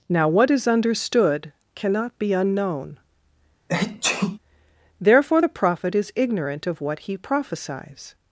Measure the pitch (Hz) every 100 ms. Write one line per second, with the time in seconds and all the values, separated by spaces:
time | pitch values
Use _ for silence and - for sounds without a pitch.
0 | - 170 156 180 254 277 247 233 226 220
1 | - 247 180 147 151 _ _ - 202 208
2 | 240 _ 208 185 196 196 196 147 151 147
3 | _ _ _ _ _ _ _ 170 208 -
4 | - - 196 - _ _ _ _ _ _
5 | 190 254 285 330 330 - 180 175 180 208
6 | 208 - 254 208 143 147 180 165 147 151
7 | - 190 - 285 277 160 - 135 - -
8 | - _ _